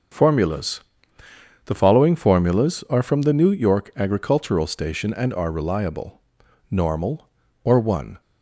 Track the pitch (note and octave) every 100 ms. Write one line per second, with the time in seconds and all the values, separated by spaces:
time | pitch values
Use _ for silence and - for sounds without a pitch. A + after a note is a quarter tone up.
0 | _ - D3+ D3 E2+ D#2 - - _ _
1 | _ _ - - - _ - A2 F#2+ A#2
2 | D#3 E3+ G#2+ F#2 F2 F#2 D3 - - B2+
3 | - C#3+ D3 D3 F3+ G3 A2 G2+ - -
4 | G2 G2+ - C#3+ - F#2 D#2+ - D#2 D#2+
5 | G#2 A2 B2+ F2+ E2+ D#2+ D#2 G2 F#2+ D#2
6 | - _ _ _ _ _ _ F#2+ E2 D#2
7 | F#2 D#3 _ _ _ _ - B2 A2 F2+
8 | A1+ - _ _